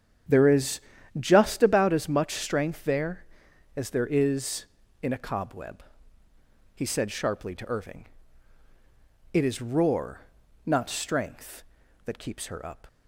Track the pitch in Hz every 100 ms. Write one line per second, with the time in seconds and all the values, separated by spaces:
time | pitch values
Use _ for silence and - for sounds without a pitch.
0 | _ _ - 135 139 143 135 - - -
1 | - 147 - 220 220 - 220 202 190 156
2 | - 143 156 - - 147 151 160 156 139
3 | 160 185 - - _ _ _ - 123 131
4 | 120 143 139 135 131 - - _ _ _
5 | 135 127 - 101 98 95 62 - - -
6 | - - _ _ _ _ _ - 135 -
7 | 107 - - 101 101 90 117 113 95 -
8 | - - - - - - - - - _
9 | _ _ - 170 139 - 120 139 170 101
10 | 62 - - _ _ _ - 143 - -
11 | - 151 87 - - - - _ _ _
12 | - - - - - 90 82 - - _